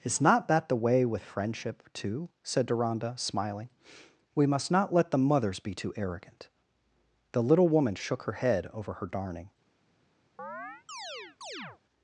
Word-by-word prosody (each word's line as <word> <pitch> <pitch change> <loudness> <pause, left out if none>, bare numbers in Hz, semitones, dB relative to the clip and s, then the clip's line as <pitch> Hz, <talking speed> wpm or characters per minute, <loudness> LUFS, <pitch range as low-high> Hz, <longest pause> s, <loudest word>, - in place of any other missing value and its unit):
"Is - - 0
not 235 0 +6
that 160 0 +3
the 130 - +1
way 125 +2 +4
with 110 -4 -2
friendship, 105 +3 -6
too?" 130 +13 -6
said 130 - 0
Deronda, 115 -1 -1
smiling. 105 0 -4 0.6
"We 145 -1 +4
must 140 +1 0
not 190 0 +3
let 170 -1 +4
the 145 - +2
mothers 130 -8 +2
be 105 - -8
too - - -7
arrogant." 95 -5 -9 0.8
The 120 - +2
little 165 +8 +6
woman 150 - +3
shook - - -5
her - - -5
head - - 0
over 110 -1 -8
her 100 - -8
darning. 90 0 -8
120 Hz, 145 wpm, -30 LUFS, 105-145 Hz, 0.8 s, not